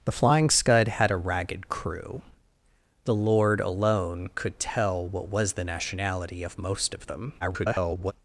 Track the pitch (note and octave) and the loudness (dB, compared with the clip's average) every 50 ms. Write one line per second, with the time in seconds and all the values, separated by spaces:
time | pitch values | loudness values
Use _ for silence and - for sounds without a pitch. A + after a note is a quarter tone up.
0 | _ - - - - B2 D3 D#3 D#3 D3+ - - - - A#2 A2+ A2 A2 G#2+ - | _ -4 0 4 4 6 6 6 6 4 4 4 6 6 6 6 6 2 2 2
1 | A2+ G#2 G2+ F2+ F2 F2+ F2 F2+ F2 - F#2+ F#2+ G2 - - - - - E2 E2+ | 2 2 2 -2 -2 -2 -2 -2 -4 -4 -8 -12 -8 -8 -8 -6 -6 -8 -8 -8
2 | - - - - - - - _ _ _ _ _ _ _ _ _ _ _ _ _ | -10 -10 -12 -12 -14 -18 -20 _ _ _ _ _ _ _ _ _ _ _ _ _
3 | _ - A2+ G#2 G#2+ A2 A2 A2 G#2+ G#2 G#2+ G2+ F#2 F#2 F2+ F#2+ G#2 G#2+ G#2+ G2+ | _ 0 0 2 4 4 6 6 6 4 4 2 2 -2 0 2 2 2 2 2
4 | F2+ E2+ F2 F2+ F2+ - _ - - F#2+ - - - - - A#2+ G#2+ G2 F#2 F2+ | 0 -2 -4 -6 -8 -8 _ -6 -6 -6 -6 -4 -8 -4 -2 0 0 0 0 -2
5 | F2+ F2+ G2+ - - G2 G2 G#2+ G#2+ G2 - - F2+ F2 E2+ E2 - - G2 F#2+ | -4 -4 -6 -6 -6 -2 0 0 0 0 -2 -4 -6 -4 -4 -6 -6 -6 -4 -4
6 | G2 G2 F#2 F#2 F2 E2+ F#2 F2 F2 E2+ - - F2+ F#2+ G2 - - - - - | -2 -2 -2 -4 -6 -8 -8 -8 -8 -8 -8 -6 -4 -4 -2 -2 -2 -4 -4 -8
7 | - - C#2 C#2+ A2+ C#3+ - - - F#2+ F2+ - F2+ - - F#2+ F2+ E2+ F2 F2+ | -10 -12 -10 -8 -8 -10 -8 -6 -6 -6 -4 -2 -2 0 0 0 0 -2 -2 -2
8 | F#2 F#2+ - _ | -4 -6 -6 _